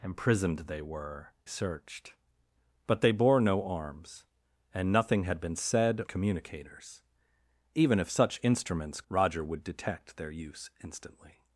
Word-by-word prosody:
Imprisoned 95 -3 0
they 75 -2 -9
were, 75 -1 -11
searched; - - -8 0.7
but - - +1
they 115 - +6
bore 130 +5 +6
no 100 -3 +2
arms, 80 -3 -9 0.5
and 95 +1 -1
nothing 110 -3 +3
had 90 -2 -3
been 85 0 -6
said 115 +4 +2
communicators. 95 -3 -6 0.7
Even 135 -11 +5
if 85 - -3
such - - +2
instruments 85 -11 -1
Roger 90 -4 +1
would 80 -1 -7
detect - - -8
their 80 -1 -9
use 75 -1 -12
instantly. - - -16
90 Hz, 130 wpm, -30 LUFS, 80-110 Hz, 0.7 s, they